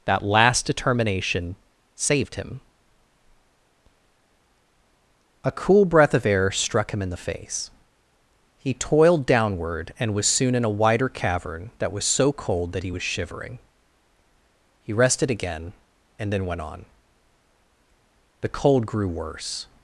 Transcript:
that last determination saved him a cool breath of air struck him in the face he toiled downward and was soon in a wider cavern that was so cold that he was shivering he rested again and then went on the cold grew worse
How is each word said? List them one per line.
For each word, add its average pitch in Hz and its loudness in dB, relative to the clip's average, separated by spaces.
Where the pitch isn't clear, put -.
that 95 0
last 110 4
determination 101 -2
saved - -2
him 117 -12
a 135 -2
cool 202 4
breath 160 4
of 151 0
air 98 2
struck - -2
him 104 -4
in 95 -6
the 87 -8
face - -10
he 135 -4
toiled 156 4
downward 87 0
and 110 -2
was 101 0
soon 127 2
in 123 0
a 113 0
wider 113 2
cavern 87 -6
that 90 -4
was 98 -6
so 139 2
cold 87 -4
that 92 -6
he 92 -6
was 87 -6
shivering - -8
he 120 -10
rested 127 2
again 87 -6
and 101 -4
then 95 -2
went 85 -6
on 78 -12
the 107 -4
cold 135 2
grew 104 -2
worse - -10